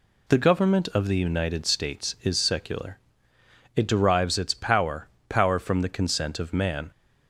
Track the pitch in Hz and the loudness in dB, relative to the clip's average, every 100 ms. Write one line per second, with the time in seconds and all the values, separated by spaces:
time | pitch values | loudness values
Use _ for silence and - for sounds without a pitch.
0 | _ _ _ 127 160 175 190 190 180 104 | _ _ _ 4 4 4 4 2 2 -2
1 | 98 95 87 82 82 82 76 - 73 71 | 0 0 0 0 -2 -2 -4 -4 -4 -6
2 | - - 95 90 - 87 - - 95 98 | -10 -4 -2 -2 -2 -4 -6 -10 -10 -14
3 | _ _ _ _ _ _ _ - 113 104 | _ _ _ _ _ _ _ -4 0 2
4 | 98 90 90 98 90 - - 110 85 76 | 4 4 0 -2 -4 -6 0 0 0 -6
5 | - _ _ 117 95 92 - 92 90 - | -12 _ _ 2 2 2 0 -2 0 -2
6 | 92 - 76 78 85 90 95 73 78 _ | -2 -2 -4 -6 -4 -2 -2 -4 -10 _
7 | _ _ | _ _